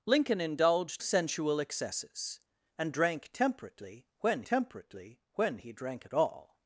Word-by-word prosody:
Lincoln 255 -5 +4
indulged 165 +1 +3
sensual 155 -5 +1
excesses: 145 - -4 0.4
and 160 -1 -2
drank 165 0 +1
temperately 130 - -3
when 220 +1 +1
temperately 125 - -4
when 215 +1 0
he 120 -2 -14
drank 130 +1 -8
at - - -20
all. - - +1
165 Hz, 125 wpm, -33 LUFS, 135-220 Hz, 0.4 s, Lincoln